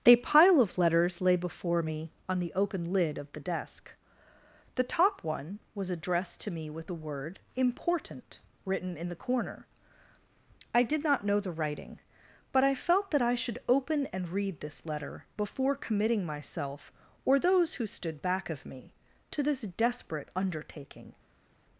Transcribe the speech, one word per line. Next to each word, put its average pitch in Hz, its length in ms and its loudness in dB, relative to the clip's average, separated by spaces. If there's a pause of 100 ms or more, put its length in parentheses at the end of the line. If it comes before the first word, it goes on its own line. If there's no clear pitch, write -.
A 247 120 12
pile 311 440 6
of 208 200 2
letters 170 420 2
lay 185 140 4
before 170 480 0
me 160 260 -4 (180)
on 185 120 0
the 175 160 -2
open 185 360 0
lid 160 280 0
of 143 140 -10
the 151 60 -10
desk. 156 520 -6 (840)
The 254 100 0
top 339 400 0
one 156 360 -6 (160)
was 185 160 -4
addressed 175 500 -2
to 196 100 -4
me 160 200 -6
with 160 160 -8
the 185 80 -8
word 156 480 -8 (160)
"Important" 254 840 -2 (240)
written 180 320 -4
in 170 140 -6
the - 120 -8
corner. 214 460 -4 (1040)
I 240 100 4
did 285 200 0
not 294 220 0
know 208 160 2
the 185 100 -6
writing, 147 480 -6 (540)
but 262 100 4
I 277 120 2
felt 370 360 2
that 277 100 4
I 240 140 2
should 240 320 -4
open 277 460 2
and 185 160 -4
read 190 320 -2
this - 240 -10
letter 147 400 -6 (100)
before 262 400 -2
committing 214 500 0
myself 147 680 -8 (320)
or 269 120 6
those 359 360 4
who 233 120 -2
stood 147 360 -6
back 185 280 -2
of 147 160 -6
me 135 280 -12 (380)
to 294 120 -2
this 277 200 0
desperate 208 680 -2
undertaking. 156 800 -6 (680)